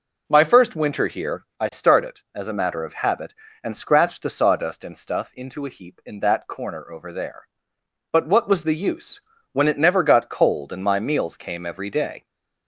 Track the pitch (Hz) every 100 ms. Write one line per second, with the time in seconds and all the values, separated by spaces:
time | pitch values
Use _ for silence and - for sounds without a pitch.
0 | _ _ _ 147 156 240 226 160 151 -
1 | 90 95 76 90 _ _ 110 - 170 131
2 | - - _ 104 101 104 90 82 80 -
3 | 123 90 80 _ - _ 117 107 - 151
4 | 175 - 139 - 107 90 82 - 92 87
5 | - 92 113 - 131 - 139 - 87 _
6 | - 104 101 110 - - 117 82 - 82
7 | 87 87 82 - _ _ _ _ _ _
8 | _ 165 147 214 214 185 160 156 196 -
9 | - - _ _ _ 131 151 143 160 180
10 | 151 123 - - 143 78 71 92 98 98
11 | 117 147 85 - - 87 85 85 101 147
12 | 120 - _ _ _ _